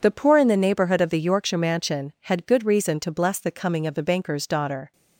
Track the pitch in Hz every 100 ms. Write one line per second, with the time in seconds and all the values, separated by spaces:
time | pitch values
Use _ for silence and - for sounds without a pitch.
0 | 208 - 285 302 254 196 190 202 180 185
1 | 170 165 165 196 - 175 165 165 - 147
2 | 139 _ - 180 - 254 214 208 185 151
3 | - 160 175 190 175 - 185 165 156 147
4 | 151 180 180 147 - 156 143 135 147 _
5 | _